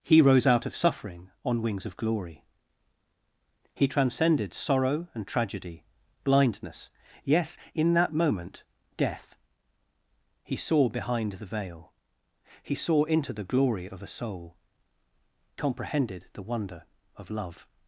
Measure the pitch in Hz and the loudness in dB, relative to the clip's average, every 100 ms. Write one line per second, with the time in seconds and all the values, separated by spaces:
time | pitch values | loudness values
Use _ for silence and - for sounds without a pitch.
0 | - 160 139 131 131 120 - - 170 - | 8 8 10 6 6 2 0 0 0 0
1 | 101 87 92 _ 123 120 113 98 101 - | -10 -12 -16 _ -2 -2 -2 -4 -6 -4
2 | 110 110 87 76 _ _ _ _ _ _ | -2 -2 -6 -12 _ _ _ _ _ _
3 | _ _ _ _ _ _ _ - 139 - | _ _ _ _ _ _ _ -2 0 2
4 | 131 - 165 147 98 - - 135 131 147 | 0 2 2 2 0 -6 0 0 2 -2
5 | 175 117 98 123 113 95 87 85 _ _ | -6 -10 -4 -2 -2 -4 -10 -14 _ _
6 | _ _ - 135 139 - 85 - - _ | _ _ 2 4 4 0 -10 -12 -18 _
7 | _ - - 160 - - - - 165 170 | _ -14 0 0 0 -10 -8 0 2 2
8 | 175 156 165 98 87 - _ _ _ - | 2 0 0 0 -6 -14 _ _ _ -4
9 | 123 82 - _ _ _ _ _ _ _ | -4 -4 -16 _ _ _ _ _ _ _
10 | _ _ _ _ - 139 - 156 123 107 | _ _ _ _ -10 -8 0 2 2 0
11 | 101 120 107 95 101 110 95 82 80 _ | -2 -2 -2 -6 -8 -6 -6 -10 -18 _
12 | _ _ _ _ _ - - 143 - 156 | _ _ _ _ _ -20 -6 -4 2 2
13 | 151 160 139 107 95 127 135 101 92 92 | 4 2 0 -8 0 2 2 0 -6 -10
14 | 98 - 117 92 85 _ _ _ _ _ | -12 -8 -6 -6 -12 _ _ _ _ _
15 | _ _ _ _ _ - 143 120 120 147 | _ _ _ _ _ -4 -4 -2 -2 0
16 | 117 92 - - 98 117 98 85 - _ | 0 -4 -10 -12 -4 -4 -4 -8 -14 _
17 | _ - 95 107 90 85 - _ | _ -16 -6 -6 -6 -10 -20 _